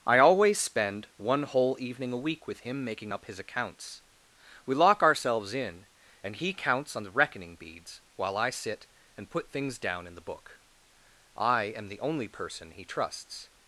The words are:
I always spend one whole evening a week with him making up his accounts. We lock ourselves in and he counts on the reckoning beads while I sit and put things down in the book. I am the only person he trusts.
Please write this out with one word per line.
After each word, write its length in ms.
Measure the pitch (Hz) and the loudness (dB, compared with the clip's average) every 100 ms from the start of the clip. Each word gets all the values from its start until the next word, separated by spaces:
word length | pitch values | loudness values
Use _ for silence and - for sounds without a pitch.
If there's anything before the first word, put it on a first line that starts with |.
I 120 | - 123 | 6 8
always 420 | 147 185 208 202 | 10 8 6 4
spend 500 | - 117 101 104 - - | 0 0 0 -2 -10 -6
one 260 | 104 143 | 0 0
whole 340 | 143 131 127 127 | 2 2 2 0
evening 320 | 123 123 127 | -8 -6 -6
a 60 | 123 | -4
week 300 | 151 156 - | -4 -6 -8
with 140 | - | -10
him 220 | 123 135 | -8 -6
making 300 | 123 110 107 | -6 -6 -6
up 140 | 101 | -8
his 140 | - 95 | -8 -12
accounts. 640 | - 123 110 - - - _ _ _ _ - - | -8 -6 -6 -8 -16 -16 _ _ _ _ -20 -14
We 80 | - | -4
lock 300 | 135 180 208 | 6 6 8
ourselves 500 | 160 147 127 113 98 | 6 6 2 0 -2
in 340 | 123 113 85 101 _ - - | -6 -6 -8 -20 _ -20 -12
and 140 | 95 95 | -10 -6
he 160 | 180 | -6
counts 420 | 190 135 127 147 | -2 0 0 0
on 80 | 117 | -10
the 80 | 101 | -4
reckoning 460 | 110 147 - 87 85 | 2 2 0 -14 -16
beads 440 | 82 80 85 - _ | -16 -16 -18 -20 _
while 220 | - 95 98 | -4 -2 0
I 120 | 120 | -2
sit 380 | - 117 107 - _ _ - | -2 -6 -8 -12 _ _ -16
and 120 | 98 | -8
put 220 | 131 - | -8 -6
things 260 | 139 139 117 | -6 -6 -4
down 300 | 98 90 87 | -6 -6 -10
in 80 | |
the 60 | 85 | -14
book. 400 | 87 78 - - _ _ _ _ _ _ _ | -12 -14 -14 -20 _ _ _ _ _ _ _
I 300 | - 113 123 | -2 2 2
am 240 | 104 113 101 | 0 -8 -12
the 100 | 101 | -6
only 300 | 135 160 110 | -4 -4 -6
person 420 | - 85 - 82 | -8 -10 -10 -16
he 140 | 80 | -18
trusts. 640 | 90 - 110 - - - - _ | -10 -6 -6 -6 -14 -18 -18 _